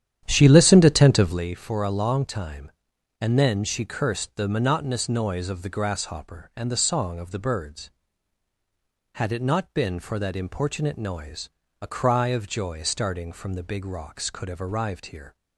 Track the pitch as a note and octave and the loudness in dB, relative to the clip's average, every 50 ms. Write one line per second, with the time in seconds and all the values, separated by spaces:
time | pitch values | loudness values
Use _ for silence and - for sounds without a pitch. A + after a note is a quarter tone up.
0 | _ _ _ _ _ - - - D3 C3+ C3+ E3+ - - G3 F#3 E3 D3+ - - | _ _ _ _ _ -2 4 8 8 10 10 10 10 10 10 10 10 8 8 8
1 | C#3+ C#3 A#2 - G2+ E2+ F2+ F2 E2+ F2 F2 - - - A2+ G#2 G#2 G2+ G2 G2+ | 8 8 8 6 2 2 0 -4 -4 -6 -8 -10 -8 -6 -4 -2 -2 -2 -2 -2
2 | G#2 A2+ C3 C#3 C3+ - - G#2 F2+ D#2 D2 C#2 C#2 - _ _ _ _ _ _ | 0 0 0 -2 -2 -4 -6 -8 -8 -8 -10 -12 -14 -18 _ _ _ _ _ _
3 | _ _ _ _ A2 A2 A#2+ C3 C#3+ C3 G#2 G2 G#2 - - - A2+ - - - | _ _ _ _ -2 2 2 4 4 2 2 0 -2 -4 -4 -6 -6 -8 -4 -4
4 | D3 C3 G2 - - - _ - G#2 G2+ G#2 A2 A#2+ C3 D3+ D#3+ D3+ C3+ B2 A#2 | -2 -2 -2 -4 -8 -8 _ -4 -2 -2 0 0 2 0 0 0 -2 -4 -4 -4
5 | - - A#2 A#2 A2 G2+ F2+ F2+ F2+ F#2+ G2 F2+ F2 G2+ - A2 G#2 G#2 G2+ - | -2 -2 -2 -2 -2 -2 -4 -4 -4 -6 -6 -6 -8 -8 -4 -4 -4 -4 -4 -6
6 | - - F#2 D2+ D2 - - E2+ - - _ A#2+ A#2 B2 B2 - - - F3+ D#3 | -6 -8 -10 -12 -12 -14 -16 -18 -18 -16 _ -8 -6 -4 -2 0 0 0 0 -2
7 | G#2+ F2 E2+ E2+ F2 F2 G#2 G2 G#2 C3 B2 G2 D#2 D2+ D2+ - - - _ _ | -2 -4 -6 -8 -10 -8 -10 -6 -2 -2 -2 -2 -4 -10 -16 -18 -20 -20 _ _
8 | _ _ _ _ _ _ _ _ _ _ _ _ _ _ _ _ _ _ _ _ | _ _ _ _ _ _ _ _ _ _ _ _ _ _ _ _ _ _ _ _
9 | _ _ _ - A#2+ G#2 A#2 A#2+ B2+ B2+ D3+ F#3+ F#3+ _ _ D#3 B2 F#2+ F2+ F2 | _ _ _ -4 -4 -4 -2 -2 -2 0 0 -2 -2 _ _ -2 -2 -2 -4 -6
10 | - - A2+ G#2 G2+ F#2+ F2+ F#2+ F#2 F2+ - - C#3 D3 - - D3+ D3 - - | -6 -6 -6 -4 -4 -4 -4 -6 -8 -8 -4 -4 -4 -4 -2 -2 -4 -4 -4 -4
11 | A2 G2 F2+ E2 D#2 D2+ D2+ - - - _ _ _ _ _ _ G#2 - - - | -6 -8 -8 -8 -12 -14 -14 -14 -14 -16 _ _ _ _ _ _ -12 -12 -6 0
12 | - B2+ A#2+ B2 B2 B2 B2+ A#2+ G#2 - - A#2 G2 F2 E2 D#2+ D#2 - - - | 2 2 2 2 0 0 -2 -4 -4 -6 -6 -6 -6 -6 -6 -6 -6 -6 -4 -2
13 | A#2 G2 F2+ F2 E2+ E2+ E2+ - - G2 F#2 F2+ F2 - G#2 G2 F#2+ G2 F#2 E2 | -2 -4 -2 -6 -8 -10 -12 -10 -8 -6 -6 -6 -6 -8 -8 -8 -8 -8 -10 -10
14 | D2+ D#2 - - - - - - G2+ F#2 F2+ E2 F#2 F#2 G2+ A2 A2+ G#2+ F#2 - | -12 -14 -12 -8 -8 -8 -6 -8 -10 -10 -8 -8 -6 -6 -4 -4 -4 -4 -6 -8
15 | - - - D#2 C#2+ - _ _ _ _ _ | -12 -16 -16 -16 -16 -18 _ _ _ _ _